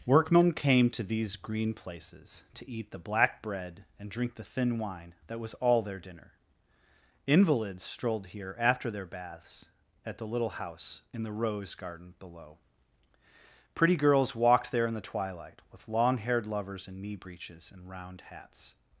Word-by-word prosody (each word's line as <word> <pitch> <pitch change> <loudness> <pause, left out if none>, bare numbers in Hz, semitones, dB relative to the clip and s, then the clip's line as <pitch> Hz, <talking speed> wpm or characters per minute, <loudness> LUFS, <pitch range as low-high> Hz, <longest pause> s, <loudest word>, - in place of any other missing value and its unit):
Workmen 165 +5 +7
came 130 -5 +5
to 120 - -4
these 110 0 -2
green 110 +3 -3
places 85 -5 -13
to - - -11
eat 115 -4 -8
the - - -11
black 105 +5 +2
bread 95 -3 -7
and 105 0 -10
drink 120 +3 -3
the 110 - -12
thin 120 +3 -1
wine 90 -6 -8
that 115 0 -7
was 110 -1 -7
all 120 -2 +4
their 100 -2 -8
dinner. 90 -2 -17 1.0
Invalids 135 - +4
strolled 110 -5 -3
here 95 0 -10
after 125 +1 +3
their 105 -3 -6
baths 90 0 -11 0.3
at - - -8
the 115 - -7
little 115 +1 -1
house - - -8
in 115 - -6
the 110 -1 -5
rose 105 -3 -3
garden 90 +1 -12
below. 85 -4 -17 1.2
Pretty 165 +2 +5
girls 140 -4 +4
walked 120 +2 +4
there 115 -2 +2
in 115 - -4
the 110 - -6
twilight 95 -4 -7
with - - -20
long 120 +3 +3
haired 120 -1 -1
lovers 100 -3 -5
in 95 0 -12
knee 105 +1 -7
breeches 90 -3 -12
and 90 -1 -18
round 90 -1 -13
hats. - - -12
110 Hz, 165 wpm, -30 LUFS, 95-120 Hz, 1.2 s, Workmen